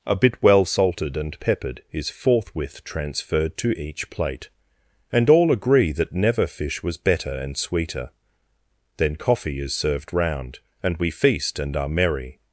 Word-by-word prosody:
A 100 - +1
bit 115 +5 +3
well 100 -1 +8
salted 85 -6 0
and 75 0 -6
peppered 60 - -2
is - - -4
forthwith 115 -9 -1
transferred 75 +2 -3
to 120 - 0
each 75 0 -7
plate; - - -5 0.6
and 120 +2 +3
all 165 +1 +8
agree 125 - +4
that 75 - -3
never 110 +6 +2
fish - - -6
was 85 -2 -3
better 85 - 0
and 70 +1 -7
sweeter. 80 -6 -3 0.9
Then 75 0 +1
coffee 80 - -1
is 70 -2 -4
served 75 +1 -2
round; 75 -8 -2 0.2
and 85 -3 -1
we 85 -1 0
feast, 80 - +1
and 70 +1 -4
are 70 -1 -2
merry. 80 -6 -1
80 Hz, 160 wpm, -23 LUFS, 70-100 Hz, 0.9 s, well